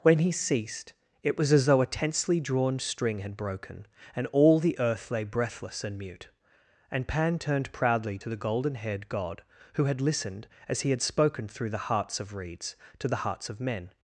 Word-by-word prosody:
When 160 0 +8
he 175 +3 +4
ceased, 140 -10 -2 0.3
it - - 0
was 150 -2 +4
as 145 -2 +7
though 135 -2 +8
a - - +4
tensely 155 +5 +1
drawn 130 -2 +1
string 115 -4 -1
had 100 +1 -8
broken, 100 0 -8 0.3
and 125 - -2
all 155 +3 +8
the 170 -2 +1
earth 115 -4 0
lay 115 -2 -1
breathless 115 +1 -4
and 100 -2 -6
mute. 90 -3 -12 0.6
And 130 -2 -3
Pan 160 +2 +1
turned 140 -4 -1
proudly 115 -5 +1
to 100 - -10
the 115 - -4
golden 120 +6 -1
haired 105 -2 -6
god - - -5 0.3
who 150 - +2
had 140 -1 0
listened 115 -8 -1 0.2
as 130 - 0
he 140 - +1
had 130 -1 +1
spoken 150 -8 +2
through 110 +1 -5
the 110 -3 -5
hearts - - -1
of 105 0 -9
reeds 90 -4 -8 0.2
to - - -2
the - - -2
hearts - - -4
of - - -10
men. 115 -8 -4
125 Hz, 200 wpm, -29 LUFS, 105-145 Hz, 0.6 s, When